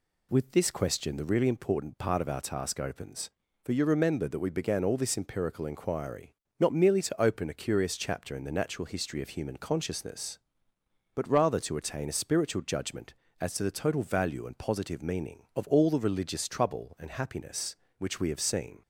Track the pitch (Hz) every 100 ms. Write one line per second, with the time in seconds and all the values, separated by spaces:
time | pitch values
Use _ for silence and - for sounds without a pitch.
0 | _ _ _ 127 131 180 175 - 90 -
1 | 78 71 76 113 127 117 - 82 73 -
2 | 92 90 76 67 - 67 67 - 67 -
3 | 50 - - _ _ _ - 123 147 156
4 | 165 143 76 76 92 85 90 101 92 131
5 | 131 - 92 98 85 - 76 73 - 80
6 | 69 53 - _ _ _ 170 160 185 196
7 | - - 113 - 80 - - 104 92 -
8 | - - - 67 69 82 - - 85 92
9 | - 76 67 - 71 65 - 160 - -
10 | - - - - _ _ _ _ _ _
11 | _ - - 143 160 107 - 76 - 76
12 | 73 - - 160 156 98 - 73 65 62
13 | 60 _ _ _ 87 - 98 - 151 151
14 | 101 95 90 67 60 64 - 101 - 76
15 | 80 90 64 - _ - - 143 160 151
16 | 110 95 90 82 - - 123 60 58 -
17 | 82 - 131 - - - - - _ _
18 | 95 - 87 71 - 101 55 50